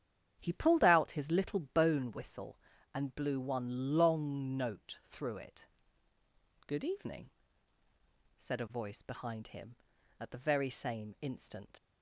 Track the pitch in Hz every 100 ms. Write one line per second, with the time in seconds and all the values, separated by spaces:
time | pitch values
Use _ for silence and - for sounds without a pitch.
0 | _ _ _ _ - - 320 339 185 170
1 | - - 143 175 190 196 143 165 165 147
2 | 123 - - - 104 - _ _ _ 135
3 | 139 139 143 135 131 131 123 123 131 156
4 | 170 160 147 139 135 131 123 101 - -
5 | _ - 135 101 - - - _ _ _
6 | _ _ _ _ _ _ - 147 302 403
7 | 107 67 - _ _ _ _ _ _ _
8 | _ _ _ _ - 123 117 120 104 101
9 | - 123 120 113 107 - 104 123 _ _
10 | _ _ 117 127 151 143 135 - 131 113
11 | 107 - 135 123 - 98 104 - _ _